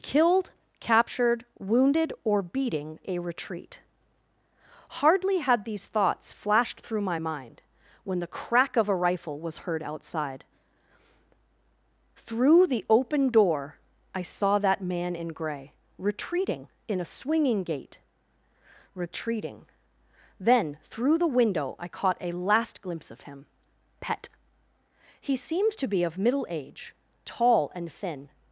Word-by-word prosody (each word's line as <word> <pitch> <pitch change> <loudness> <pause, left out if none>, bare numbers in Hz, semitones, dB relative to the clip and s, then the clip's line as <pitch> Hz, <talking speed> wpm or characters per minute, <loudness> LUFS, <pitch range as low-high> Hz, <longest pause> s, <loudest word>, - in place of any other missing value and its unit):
Killed, 345 +6 +3 0.3
captured, 235 +1 +3
wounded 265 +10 +3
or 210 -3 +2
beating 170 - -4
a 180 -2 -2
retreat? 175 - -8 1.1
Hardly 375 +5 +3
had 250 -8 +2
these 205 -3 -6
thoughts 205 -4 0
flashed 215 +3 +1
through 220 -2 -3
my 180 -5 -1
mind 155 -7 -7 0.4
when 185 -2 -3
the 175 - -4
crack 250 +8 +2
of 215 -2 +3
a 200 - +3
rifle 175 -4 -1
was 165 -1 -6
heard 160 -3 -4
outside; 150 -3 -6 1.7
through 285 +11 +5
the 245 - -2
open 265 +4 +4
door 165 - +3 0.3
I 190 - -3
saw 200 +3 +1
that 195 -1 +2
man 180 -1 -3
in 170 0 -6
gray 150 -4 -7 0.2
retreating 275 - -3 0.2
in 200 -4 -1
a 175 - -4
swinging 270 - 0
gait; 160 -6 -7 0.9
retreating 195 +5 -5 0.7
then 195 -9 +3
through 280 +8 +1
the 345 0 +2
window 215 - +1
I 175 - -7
caught 185 +1 -1
a 175 -1 -4
last 210 +6 +1
glimpse 175 -5 -7
of 115 - -17
him; 140 0 -16 0.5
pet - - -5 0.9
he 275 -2 -1
seemed 350 - 0
to 270 - -3
be 190 -4 +1
of 170 +1 -3
middle 245 +7 +2
age, 155 -5 -8 0.3
tall 235 - +3
and 170 -3 -7
thin. 145 -6 -8
200 Hz, 130 wpm, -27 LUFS, 170-245 Hz, 1.7 s, through